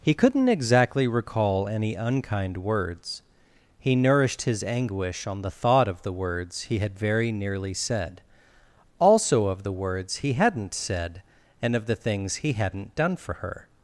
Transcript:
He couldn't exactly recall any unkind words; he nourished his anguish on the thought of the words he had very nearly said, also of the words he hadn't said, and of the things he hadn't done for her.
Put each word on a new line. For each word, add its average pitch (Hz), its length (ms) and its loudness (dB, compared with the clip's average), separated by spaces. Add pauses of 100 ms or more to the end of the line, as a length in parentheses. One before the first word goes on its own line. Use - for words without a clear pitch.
He 156 140 4
couldn't 262 340 4
exactly 127 580 4
recall 104 600 0
any 110 260 -2
unkind 104 640 -2
words; 92 640 -4 (560)
he 131 180 0
nourished 131 460 4
his 107 220 -2
anguish 98 640 -4
on 98 160 -6
the 95 80 -4
thought 123 360 4
of 90 140 -6
the 98 100 -6
words 90 520 -6
he 110 160 -2
had 95 180 -4
very 110 340 0
nearly 98 440 -4
said, 92 480 -4 (760)
also 180 480 6
of 95 160 -2
the 101 100 -4
words 92 540 -4
he 139 80 0
hadn't 131 420 0
said, 87 480 -4 (400)
and 120 140 0
of 110 100 -2
the 113 100 0
things 98 400 -2
he 151 180 -2
hadn't 98 420 -4
done 170 220 0
for - 160 -8 (100)
her. - 240 -10 (160)